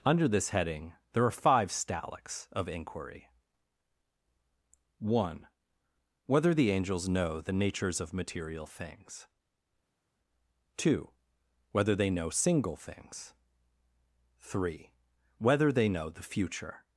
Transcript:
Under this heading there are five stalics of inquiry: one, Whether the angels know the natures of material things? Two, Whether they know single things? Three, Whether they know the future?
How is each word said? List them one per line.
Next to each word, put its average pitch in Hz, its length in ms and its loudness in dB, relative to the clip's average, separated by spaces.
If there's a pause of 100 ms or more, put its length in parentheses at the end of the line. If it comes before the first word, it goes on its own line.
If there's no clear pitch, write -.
Under 160 240 4
this 104 220 2
heading 82 460 -2 (180)
there 117 100 2
are 117 140 0
five 120 340 4
stalics - 800 -8
of 90 160 -4
inquiry: 80 640 -12 (1700)
one, 104 480 -2 (800)
Whether 156 300 4
the 127 160 4
angels 95 360 0
know 87 320 0
the 95 140 -4
natures 95 480 0
of 82 100 -8
material 80 540 -8
things? - 600 -16 (1500)
Two, 123 340 0 (600)
Whether 104 240 4
they 98 120 2
know 85 220 0
single 123 460 0
things? - 580 -16 (1040)
Three, 87 540 -6 (460)
Whether 143 340 4
they 120 160 4
know 82 200 -2
the 87 140 -12
future? - 600 -6 (140)